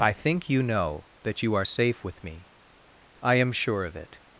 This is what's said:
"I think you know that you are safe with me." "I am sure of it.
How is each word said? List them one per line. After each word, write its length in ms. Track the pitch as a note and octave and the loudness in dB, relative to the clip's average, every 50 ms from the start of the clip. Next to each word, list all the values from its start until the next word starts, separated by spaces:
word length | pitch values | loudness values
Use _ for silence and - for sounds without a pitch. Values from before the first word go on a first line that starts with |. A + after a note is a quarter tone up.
"I 120 | G2+ A2 G2+ | 4 2 2
think 360 | - - D3+ E3 F3+ - - | 2 -2 0 0 0 0 2
you 140 | C3+ C3 C3 | 2 2 2
know 420 | A#2+ A2 G2+ F2 D#2 D2+ D#2 - - - - | 2 0 0 0 -2 -4 -6 -12 -16 -20 -8
that 220 | - A2 A2 - - | -8 -6 -4 -2 0
you 100 | A2+ G#2+ | 0 2
are 140 | G2 G2 | 0 0
safe 420 | - - - A#2+ A#2+ A#2 - - | 0 0 2 2 2 0 -2 -8
with 180 | A#2+ - - - | -10 -10 -10 -14
me." 260 | E2+ D#2+ E2 F2 - - - - - - - - - - - - - - - | -14 -14 -14 -20 -20 -20 -20 -20 -20 -20 -20 -20 -20 -20 -20 -20 -20 -18 -4
"I 140 | - B2 B2 | 0 2 4
am 180 | B2+ B2+ B2 A#2+ | 4 4 2 0
sure 320 | - - B2+ A2 G2 F#2 | -2 0 0 0 0 -2
of 100 | E2+ E2+ | -4 -8
it. 240 | E2 D#2 - - - - - - | -10 -14 -14 -18 -20 -20 -20 -20